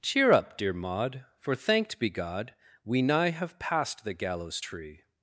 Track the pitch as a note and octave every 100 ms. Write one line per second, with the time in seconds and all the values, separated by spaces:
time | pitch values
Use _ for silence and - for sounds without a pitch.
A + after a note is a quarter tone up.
0 | - C#4 C4 C#3 - - G2+ F2+ F2+ F#2
1 | B2+ C3 - _ - C3+ - A3 A3 -
2 | A2 F2+ E2+ F#2 A#2 _ - _ G#2 B2+
3 | B2+ D3+ F3 D#3+ F3 _ - E3 C#3 -
4 | G#2+ F2+ F#2+ F2 E2+ - - F2 D#2 D2+
5 | _ _